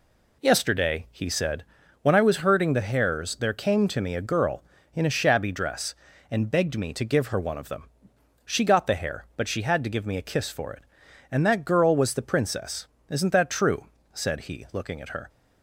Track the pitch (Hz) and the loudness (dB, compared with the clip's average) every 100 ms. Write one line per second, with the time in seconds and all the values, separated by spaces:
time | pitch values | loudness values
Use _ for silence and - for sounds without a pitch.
0 | _ _ _ _ 269 240 - 95 85 80 | _ _ _ _ 2 4 2 2 2 0
1 | - - 90 - 80 76 - _ _ _ | -8 -8 -6 -2 -2 -4 -10 _ _ _
2 | 139 185 220 170 175 196 170 123 101 127 | 4 6 4 4 2 4 2 0 0 0
3 | 101 78 85 - 113 104 - 208 202 123 | 0 0 -6 -4 -4 0 0 2 2 0
4 | 92 87 104 170 98 64 _ _ _ - | -2 -4 -2 0 0 -2 _ _ _ -2
5 | 165 - 160 117 101 90 82 60 - - | 0 2 4 4 0 -4 -6 -4 -10 -12
6 | - - _ 113 107 156 180 113 85 80 | -20 -20 _ -2 0 0 0 -4 -6 -6
7 | 117 147 127 104 82 76 71 60 - _ | 0 0 0 -2 -4 -8 -10 -12 -14 _
8 | - _ _ _ - - 202 190 - 90 | -20 _ _ _ -6 -2 4 4 4 -2
9 | 80 - - - 110 113 110 170 113 110 | -4 -10 -12 -6 -4 -4 0 0 0 -4
10 | 104 95 - 147 - - 71 - _ _ | -4 -4 -2 -4 -4 -8 -10 -12 _ _
11 | - - _ 131 180 220 147 175 165 151 | -20 -20 _ 0 2 0 2 4 4 4
12 | 131 - - 170 107 - - - - _ | 2 0 0 0 0 -4 -8 -12 -12 _
13 | _ 143 185 185 175 - 180 85 - _ | _ -2 2 2 2 0 0 0 -6 _
14 | _ - - 78 - 73 - 98 87 80 | _ -6 -4 -4 -8 -12 -8 -10 -8 -10
15 | 67 - - _ _ _ | -10 -12 -12 _ _ _